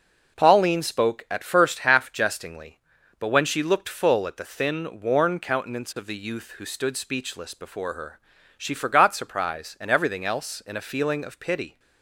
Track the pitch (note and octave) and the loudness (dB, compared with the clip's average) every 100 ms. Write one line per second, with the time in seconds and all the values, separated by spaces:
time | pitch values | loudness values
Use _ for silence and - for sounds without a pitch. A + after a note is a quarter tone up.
0 | _ _ _ - D#3+ G3+ F#3 E3+ D#3 - | _ _ _ 4 8 8 6 0 -2 0
1 | A#2 A#2 - G2+ - F3+ E3+ - B2+ C3 | 0 0 -8 -8 2 4 4 2 4 4
2 | - - G#2+ - F2 E2 D#2+ _ _ _ | 2 -2 -2 -2 -12 -14 -16 _ _ _
3 | _ _ A2 C3+ D3 D#3 D#3 F#3+ - - | _ _ 2 2 2 -2 0 0 -2 0
4 | F3 A#2 F2+ - - - C#3 D#3 E3 G#2+ | 4 4 2 -8 -16 -4 -4 -2 -8 -6
5 | G#2+ C3+ E3+ F3+ - C3 - A#2+ A#2+ - | 0 2 2 -2 -2 -4 -2 -8 -8 -10
6 | G2+ G#2 G#2 A2+ - - G2+ - C3 C3+ | -10 -10 -8 -8 -10 -14 -12 -4 -4 -4
7 | - C3 - - E2 - F2 G#2 F#2 E2 | -6 -6 -6 -12 -14 -14 -12 -6 -6 -6
8 | D2+ - _ _ _ _ - C#3 B2+ C#3+ | -12 -14 _ _ _ _ -8 -4 2 4
9 | G3 - A#2 G2 F2+ D#2+ - - G#2 C#3 | 4 2 -8 -4 -4 -6 -12 -12 2 2
10 | D#3+ G2 F#2+ A#2 - - - G#2 - C3 | 2 -2 -2 -4 -6 -12 -10 -10 -6 -2
11 | D3 D3 - - - F3+ - _ _ _ | -2 -2 -6 -10 -4 -4 -6 _ _ _